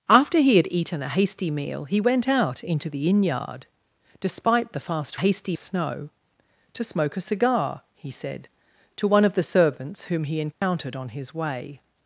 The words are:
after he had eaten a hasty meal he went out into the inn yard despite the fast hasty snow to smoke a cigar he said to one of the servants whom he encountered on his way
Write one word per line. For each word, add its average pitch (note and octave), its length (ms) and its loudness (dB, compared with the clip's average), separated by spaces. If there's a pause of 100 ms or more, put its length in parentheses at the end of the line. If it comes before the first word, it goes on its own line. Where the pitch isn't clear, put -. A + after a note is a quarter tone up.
after C#4 300 6
he C4 180 6
had E3 140 6
eaten E3+ 300 -2
a C#3 80 -6
hasty F3 420 -2
meal C#3+ 340 -4
he G3 160 0
went A#3+ 260 2
out A#3 360 0
into D#3+ 260 -2
the D3 200 -2
inn G3+ 140 4
yard B2+ 440 -4 (520)
despite A#3 540 0
the C#3+ 60 -6
fast D#3 360 -6
hasty F3 420 0
snow D3 560 -6 (640)
to A#3 100 -6
smoke D3+ 320 -2
a F#3+ 40 -2
cigar F#3+ 600 0 (140)
he C#3+ 140 -12
said C3+ 380 -10 (480)
to G#3 120 -2
one G#3 160 6
of G3+ 100 4
the F3 100 2
servants D3+ 600 2
whom E3 200 -2
he D#3 160 -4
encountered D3+ 560 -4
on C3 140 -8
his B2+ 240 -12
way C#3 460 -6 (260)